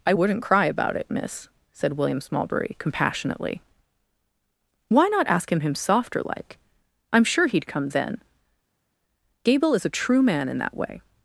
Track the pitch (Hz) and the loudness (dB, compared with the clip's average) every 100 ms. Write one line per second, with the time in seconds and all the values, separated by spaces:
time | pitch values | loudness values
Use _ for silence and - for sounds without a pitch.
0 | - 185 196 196 - 196 156 151 - - | 2 2 2 0 2 2 2 0 -2 -4
1 | - - - - - _ _ - 147 147 | -4 -6 -6 -10 -16 _ _ -6 -4 0
2 | 143 131 - 143 165 - - - 160 - | -2 -2 -4 -4 -2 -4 -4 -6 -8 -2
3 | 147 - - - - - _ _ _ _ | -2 -2 -6 -6 -8 -8 _ _ _ _
4 | _ _ _ _ _ _ _ _ _ 240 | _ _ _ _ _ _ _ _ _ 4
5 | 381 415 311 170 - 170 147 143 - 214 | 4 2 2 0 2 0 0 -2 0 0
6 | 240 - - - - - _ _ _ _ | 0 -6 -6 -8 -12 -20 _ _ _ _
7 | _ 233 226 - 339 180 - 147 139 139 | _ 2 4 2 2 0 -2 -6 -2 -2
8 | 127 - _ _ _ _ _ _ _ _ | -4 -8 _ _ _ _ _ _ _ _
9 | _ _ _ _ - 277 320 262 151 - | _ _ _ _ 2 4 4 2 0 -4
10 | - 262 262 151 131 127 - - - - | 2 4 4 2 -2 -4 -4 -4 -8 -8
11 | _ _ | _ _